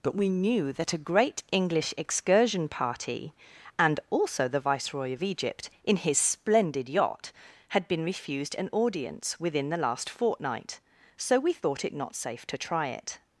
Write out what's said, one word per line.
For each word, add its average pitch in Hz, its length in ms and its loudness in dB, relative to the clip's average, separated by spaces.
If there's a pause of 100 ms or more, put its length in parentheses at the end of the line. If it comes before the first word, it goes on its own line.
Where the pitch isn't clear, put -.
But 135 120 0
we 196 140 2
knew 185 440 2
that - 200 -4
a 175 40 -2
great 180 540 2
English 175 460 2
Excursion 185 680 4
party, 127 680 -4 (460)
and 156 200 4 (100)
also 262 380 2
the 135 120 0
Viceroy 135 540 -2
of 131 100 -4
Egypt, - 460 -4 (140)
in 208 140 2
his 151 200 0
splendid 156 720 2
yacht, 151 420 -2 (380)
had 190 180 0
been 160 160 0
refused 147 520 -4
an 185 180 -4
audience 190 680 -4
within 147 300 0
the 165 80 0
last 131 320 -2
fortnight, - 720 -2 (340)
so - 240 2
we 330 140 2
thought 139 320 -2
it - 80 -4
not 139 220 -6
safe 120 320 -8
to 139 100 -6
try 160 300 -2
it. - 340 -10 (180)